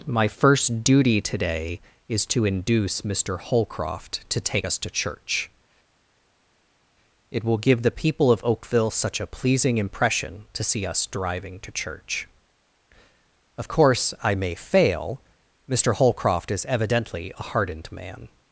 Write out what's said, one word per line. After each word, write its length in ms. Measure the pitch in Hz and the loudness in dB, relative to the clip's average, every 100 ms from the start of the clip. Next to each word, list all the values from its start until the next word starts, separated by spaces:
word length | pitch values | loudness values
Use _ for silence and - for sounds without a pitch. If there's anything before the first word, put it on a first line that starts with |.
| - | -2
My 200 | 117 107 | 0 0
first 560 | - 139 139 - 113 | 4 6 6 2 0
duty 380 | 113 135 131 107 | 4 6 6 2
today 580 | - 95 87 82 82 85 - _ - | 0 -4 -2 -2 -4 -8 -12 _ -6
is 180 | 113 - | -4 0
to 160 | 123 | 2
induce 600 | 104 95 95 113 98 - | 2 0 2 2 2 -4
Mister 320 | 104 98 - 90 | -4 -4 -4 -6
Holcroft 880 | - 120 107 - 80 85 - - - | 0 0 0 -4 -6 -6 -10 -12 -6
to 100 | 117 | -4
take 260 | - 104 | -2 -2
us 140 | 92 - | -2 -6
to 120 | - | -4
church. 600 | - - - - - - _ _ _ _ _ _ _ _ _ _ _ _ _ _ _ _ _ _ | -4 -6 -8 -6 -6 -6 _ _ _ _ _ _ _ _ _ _ _ _ _ _ _ _ _ _
It 140 | 117 | -4
will 160 | 110 113 | 0 2
give 240 | 131 120 | 4 4
the 80 | 117 | 2
people 400 | - 160 - 135 | 2 -2 2 4
of 120 | 117 | 4
Oakville 460 | 120 110 - 120 110 | 2 -2 0 0 0
such 320 | - 104 - | -2 -4 -4
a 60 | 101 | -8
pleasing 500 | - 127 131 135 117 | -2 0 2 2 2
impression 680 | 101 - 120 - 78 95 104 | -2 0 0 0 -6 -12 -16
to 100 | - | -8
see 240 | 107 104 92 | -4 -4 -4
us 180 | 80 | -4
driving 540 | - 101 92 90 95 92 | -4 -4 -4 -4 -8 -14
to 120 | - | -10
church. 560 | - - 73 - - - _ _ _ _ _ _ _ _ _ _ _ _ - | -8 -8 -10 -8 -8 -8 _ _ _ _ _ _ _ _ _ _ _ _ -12
Of 80 | - | -4
course, 480 | - 143 123 - - | 4 6 4 -2 -2
I 100 | 110 | -2
may 220 | 101 92 | 0 -2
fail, 680 | 85 - 196 135 80 80 135 _ _ _ _ - | -6 2 4 4 2 -6 -10 _ _ _ _ -4
Mister 260 | 131 - | 0 0
Holcroft 560 | 107 127 - 113 87 - | 4 2 4 0 0 -2
is 160 | 101 | -6
evidently 680 | 135 123 107 117 113 87 87 - | -2 -2 2 0 0 -8 -10 -12
a 60 | |
hardened 480 | - 113 95 80 - | -4 -2 -2 -6 -12
man. 380 | 92 92 110 117 _ _ | -14 -14 -14 -18 _ _